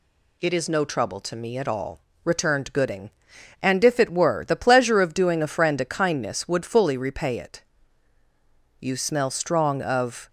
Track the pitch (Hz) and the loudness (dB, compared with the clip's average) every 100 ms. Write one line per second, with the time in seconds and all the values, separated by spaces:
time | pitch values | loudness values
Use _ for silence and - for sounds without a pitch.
0 | _ _ _ _ 175 175 156 156 147 - | _ _ _ _ -2 -2 0 -2 0 -2
1 | 113 98 - 117 117 123 135 107 82 87 | -2 -4 -10 -10 -8 -6 -4 -4 -6 -12
2 | _ _ 170 170 165 139 135 143 127 98 | _ _ -4 -2 0 -2 -2 -2 -2 -4
3 | 98 _ _ - - - 185 190 240 240 | -12 _ _ -20 -20 -2 0 6 4 6
4 | 214 170 156 98 - 165 247 254 233 214 | 0 4 2 2 -4 0 6 6 6 2
5 | 180 156 180 165 151 - 160 143 127 - | 2 0 0 0 -2 0 0 2 -4 -2
6 | 190 147 101 - - 175 - 233 175 131 | 0 0 -4 -8 -2 -2 2 2 2 0
7 | 131 - 147 110 71 - _ _ _ _ | -4 -4 -4 -4 -8 -20 _ _ _ _
8 | _ _ _ _ _ _ _ _ 127 127 | _ _ _ _ _ _ _ _ -8 -6
9 | - 151 135 - - 170 151 139 117 127 | -4 -2 -4 -6 -2 0 0 -2 -2 -2
10 | 123 - - | -2 -8 -18